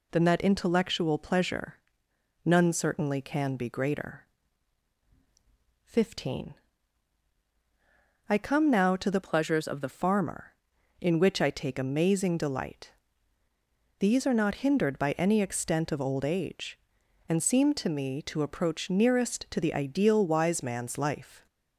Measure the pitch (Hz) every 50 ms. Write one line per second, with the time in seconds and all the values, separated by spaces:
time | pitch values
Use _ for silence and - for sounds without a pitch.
0 | _ _ - 165 165 175 175 170 - 196 202 - - 180 170 180 185 - - -
1 | 175 160 151 151 - - 185 180 180 - - - - - - _ _ _ _ _
2 | _ _ _ _ _ _ _ _ _ 160 175 175 175 170 165 - - 156 - -
3 | 147 143 139 139 131 - - 143 139 135 135 123 123 117 - - 131 143 147 -
4 | - - - - _ _ _ _ _ _ _ _ _ _ _ _ _ _ _ _
5 | _ _ _ _ _ _ _ _ _ _ _ _ _ _ _ _ _ _ - 120
6 | 110 - - - - 135 123 - - - - _ _ _ _ _ _ _ _ _
7 | _ _ _ _ _ _ _ _ _ _ _ _ _ _ _ _ _ _ _ _
8 | _ _ _ _ _ - 208 208 - - 277 302 311 302 254 196 185 185 185 185
9 | - 208 180 196 - - - 156 160 - 160 156 156 - - 143 135 131 - -
10 | - 180 196 208 170 - - - - - _ _ _ _ _ _ _ _ _ _
11 | - 180 165 160 185 190 - - 170 143 - - - 135 127 - 131 131 139 151
12 | 170 190 202 190 196 185 170 160 160 147 131 127 90 - - _ - - _ _
13 | _ _ _ _ _ _ _ _ _ _ _ _ _ _ _ _ _ _ _ _
14 | 196 202 233 269 - 285 247 220 214 202 - - - 269 294 254 180 139 135 -
15 | 139 143 - - 175 196 220 214 196 185 - - - - 170 160 165 - 160 139
16 | 135 135 135 135 135 139 170 190 156 - - - - - - _ _ _ _ _
17 | _ _ _ _ _ - 165 165 - - 247 254 277 294 285 - - 196 156 143
18 | 135 131 131 147 - - - 160 147 143 - - 180 165 156 - - - 180 190
19 | 226 247 247 247 240 - - - - _ - - 156 151 - 143 143 135 131 185
20 | 202 220 214 214 202 160 160 160 160 170 170 - - 123 120 120 120 120 - -
21 | 139 147 131 - 127 - - - _ _ _ _ _ _ _